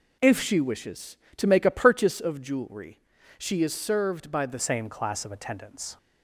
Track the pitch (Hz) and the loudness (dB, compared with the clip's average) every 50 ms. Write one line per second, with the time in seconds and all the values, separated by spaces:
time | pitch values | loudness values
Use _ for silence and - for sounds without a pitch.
0 | _ _ _ _ - 269 247 - - - 208 170 139 127 110 - - 110 - - | _ _ _ _ 6 6 6 6 2 0 0 0 2 0 -4 -6 -6 -12 -12 -12
1 | - - - _ _ _ - - - 202 196 185 - 185 - - - 254 226 - | -16 -18 -20 _ _ _ -6 0 4 6 6 6 6 2 0 6 6 6 6 6
2 | 214 180 - - - 170 151 139 131 135 139 135 120 - 101 104 90 78 104 _ | 2 0 0 0 -6 -6 -6 -6 -8 -6 -6 -6 -6 -8 -10 -12 -14 -14 -16 _
3 | _ _ _ _ _ - - _ - - 202 170 165 151 - - - - 214 208 | _ _ _ _ _ -20 -18 _ -6 -4 0 0 0 -2 -2 -6 -4 -2 0 0
4 | 202 190 180 160 - 151 151 151 139 127 131 123 - - 135 117 110 107 - - | 0 -2 -4 -6 -8 -6 -4 -4 -4 -4 -4 -6 -2 -2 -2 -2 -4 -8 -6 -6
5 | 117 107 107 - - 104 101 101 - - 113 98 101 104 - - - - - _ | -4 -4 -4 -6 -8 -10 -12 -12 -10 -10 -10 -10 -12 -18 -14 -14 -14 -14 -14 _
6 | _ _ _ _ | _ _ _ _